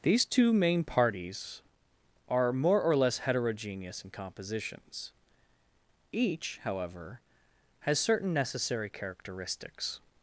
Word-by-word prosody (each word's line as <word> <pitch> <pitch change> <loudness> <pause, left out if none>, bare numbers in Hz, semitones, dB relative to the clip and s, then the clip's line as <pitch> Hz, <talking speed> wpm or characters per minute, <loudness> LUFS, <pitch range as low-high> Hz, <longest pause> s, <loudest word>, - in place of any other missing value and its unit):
These 205 - +6
two 240 -3 +5
main 175 -5 +4
parties 100 - 0 0.7
are 125 -1 +3
more 170 +11 +4
or 165 -2 +4
less 130 -3 +3
heterogeneous 105 -7 -2
in 95 - -15
compositions. 100 +2 -8 1.0
Each, 200 -8 -1
however, 90 -3 -6 0.6
has 150 -1 +2
certain 205 -5 +2
necessary 125 -5 -1
characteristics. 95 -1 -7
125 Hz, 100 wpm, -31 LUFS, -, 1.0 s, These